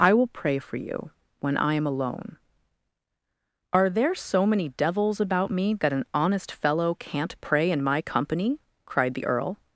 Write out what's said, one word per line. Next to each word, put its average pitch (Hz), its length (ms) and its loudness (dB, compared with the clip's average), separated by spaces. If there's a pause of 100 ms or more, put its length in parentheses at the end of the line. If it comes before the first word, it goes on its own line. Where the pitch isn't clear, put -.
I 185 140 6
will 247 100 4
pray 143 320 -2
for 135 200 -6
you - 340 -8 (300)
when 143 160 0
I 151 180 0
am 151 100 0
alone." 135 540 -4 (1300)
"Are 190 160 6
there 233 280 2
so 196 320 2
many 202 220 2
devils 202 520 0
about 190 300 0
me 190 240 0
that 151 180 0
an 135 180 -2
honest 185 400 0
fellow 170 440 0
can't - 440 -6
pray 156 300 2
in 147 140 0
my 139 180 0
company?" 175 560 -2 (280)
cried 127 280 -2
the 135 140 -6
earl. 131 300 -2 (180)